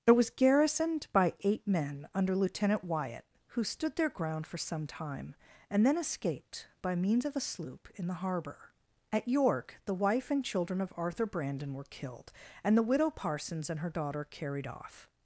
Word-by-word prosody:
It 235 - +12
was 240 -1 +4
garrisoned 305 +4 +4
by 185 -4 +6
eight 205 +1 +1
men 145 -6 -1
under 190 -1 +2
Lieutenant 200 +2 +2
Wyatt, 155 -9 -4 0.2
who 235 - -1
stood 315 +8 -3
their 320 -2 +3
ground 160 - -4
for 170 - -8
some 155 -2 -4
time, 140 -1 -8 0.3
and 205 +3 +5
then 280 +3 +6
escaped 340 -2 -3
by 185 -1 -1
means 205 +7 +3
of 295 -1 -4
a - - +1
sloop - - -6
in 185 -4 -5
the 185 - -3
harbor. 175 -5 -5 0.4
At 215 +2 0
York 260 0 +2
the 200 - -1
wife 205 +8 +1
and 280 -2 +2
children 185 -6 -1
of 190 -1 -4
Arthur 175 +7 -1
Brandon 140 -6 -4
were 140 - -8
killed, 140 -3 -12 0.3
and 210 +2 +5
the 230 - +7
Widow 280 +7 +3
Parsons 155 - -4
and 160 -2 -4
her 175 0 -3
daughter 150 -2 -3
carried 140 -2 -6
off. - - -12
185 Hz, 185 wpm, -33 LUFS, 155-235 Hz, 0.4 s, It